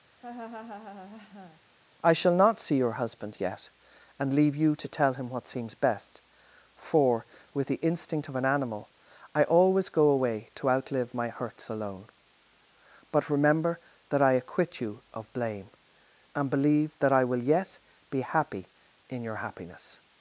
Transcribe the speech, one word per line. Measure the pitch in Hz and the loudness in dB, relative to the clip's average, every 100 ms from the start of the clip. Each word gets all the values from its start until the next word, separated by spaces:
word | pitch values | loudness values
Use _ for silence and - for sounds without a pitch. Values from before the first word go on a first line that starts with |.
| _ _ 240 240 226 240 226 208 220 202 190 214 202 202 180 - _ _ _ _ | _ _ -16 -12 -12 -12 -14 -14 -14 -16 -18 -18 -20 -20 -20 -20 _ _ _ _
I | 165 | 4
shall | 165 180 | 6 4
not | 175 208 220 | 6 6 4
see | - 139 | -2 0
your | 123 | 0
husband | 110 117 - 107 - | -2 -6 -6 -12 -6
yet, | 92 101 - _ - - - - | -6 -6 -16 _ -20 -20 -20 -4
and | 139 | 0
leave | 143 151 143 | 4 2 4
you | 156 | 0
to | 151 - | 2 -4
tell | - 139 | 2 0
him | 131 123 | 0 -6
what | 127 - | -6 -6
seems | 131 113 | -6 -8
best, | - 131 101 - - _ _ _ - _ | 0 0 0 -8 -16 _ _ _ -20 _
for, | _ - 165 135 113 - - - | _ 0 2 4 2 -4 -20 -8
with | 139 135 | -6 -4
the | 135 | 0
instinct | 160 170 - 156 147 | -2 -2 -4 -6 -4
of | 131 | -2
an | 131 | 0
animal, | 143 127 107 - _ _ - - 151 | 0 -2 -8 -12 _ _ -20 -6 0
I | |
always | 147 165 185 190 185 | 4 6 6 2 0
go | - 151 | 4 4
away | 139 127 110 110 - | 4 0 -2 -8 -4
to | 139 | 0
outlive | 131 - 135 117 | 0 -2 -4 -4
my | 123 120 | -4 -6
hurts | - 120 - - | -6 -8 -8 -8
alone. | 110 104 95 110 _ _ _ _ _ _ _ _ - _ | -6 -6 -8 -16 _ _ _ _ _ _ _ _ -20 _
But | 147 143 | -2 0
remember | 143 147 156 165 170 _ _ _ | 2 4 2 0 -4 _ _ _
that | 143 | 2
I | 135 | 4
acquit | 131 - - 180 - | 2 0 -2 -2 -4
you | 113 113 _ | -8 -8 _
of | 113 113 | -12 -10
blame, | 127 117 104 98 _ _ _ _ _ _ | -6 -4 -6 -12 _ _ _ _ _ _
and | 143 139 | -4 -2
believe | 139 143 151 151 _ | 2 2 2 0 _
that | 139 | 4
I | 135 127 | 4 2
will | 123 | 0
yet | 120 165 190 - _ _ _ | 2 0 0 -14 _ _ _
be | 135 | -6
happy | 123 160 147 101 87 _ _ _ _ | 0 -2 -2 -8 -12 _ _ _ _
in | 127 | -8
your | 117 104 | -6 -6
happiness. | 104 - 87 - - - _ _ | -8 -10 -14 -12 -14 -14 _ _